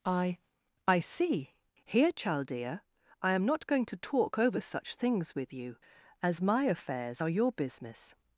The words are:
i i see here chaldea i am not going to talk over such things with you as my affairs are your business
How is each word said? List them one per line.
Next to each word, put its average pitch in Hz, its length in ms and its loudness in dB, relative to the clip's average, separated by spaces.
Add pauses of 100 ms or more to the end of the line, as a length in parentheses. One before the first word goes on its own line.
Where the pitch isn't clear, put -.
i 180 340 0 (480)
i 180 120 6
see 226 520 -2 (340)
here 294 260 4
chaldea 139 720 -4 (380)
i 185 120 2
am 190 120 2
not 302 220 0
going 262 180 2
to 196 120 -10
talk - 420 0
over 220 200 2
such - 360 -8
things 233 400 -2
with 135 180 -6
you 123 240 -10 (460)
as 175 180 0
my 220 240 4
affairs 127 560 -2
are 160 100 0
your 220 220 2
business - 640 -8 (220)